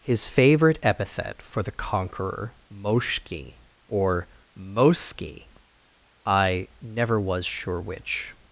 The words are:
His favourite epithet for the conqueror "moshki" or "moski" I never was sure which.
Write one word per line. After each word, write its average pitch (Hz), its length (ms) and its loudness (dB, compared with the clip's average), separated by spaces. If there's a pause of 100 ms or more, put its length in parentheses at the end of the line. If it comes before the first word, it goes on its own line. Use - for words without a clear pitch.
His 117 240 0
favourite 156 560 6
epithet - 600 -2
for - 180 -4
the 101 100 -4
conqueror 95 840 -4 (140)
"moshki" 101 880 -4 (280)
or 95 400 0 (320)
"moski" 98 880 0 (800)
I 95 400 2 (140)
never 113 400 0
was 90 260 -2
sure 90 340 -6
which. - 540 -8 (160)